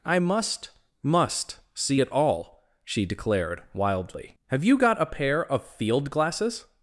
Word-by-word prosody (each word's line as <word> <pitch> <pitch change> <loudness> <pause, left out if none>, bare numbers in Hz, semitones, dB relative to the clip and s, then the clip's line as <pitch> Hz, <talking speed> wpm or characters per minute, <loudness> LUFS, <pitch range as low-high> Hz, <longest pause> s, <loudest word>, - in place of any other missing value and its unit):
"I 175 +2 +3
must, 205 +6 0 0.3
must 165 +3 +1 0.2
see 135 0 +2
it 130 - +3
all!" - - 0 0.2
she - - -1
declared - - -2
wildly. 95 -2 -3
"Have 130 +3 -1
you 265 +6 +6
got 230 -8 +5
a - - +3
pair 150 +2 0
of 135 -1 -2
field 120 +6 -1
glasses?" 170 +10 -1
155 Hz, 150 wpm, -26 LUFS, 135-200 Hz, 0.3 s, you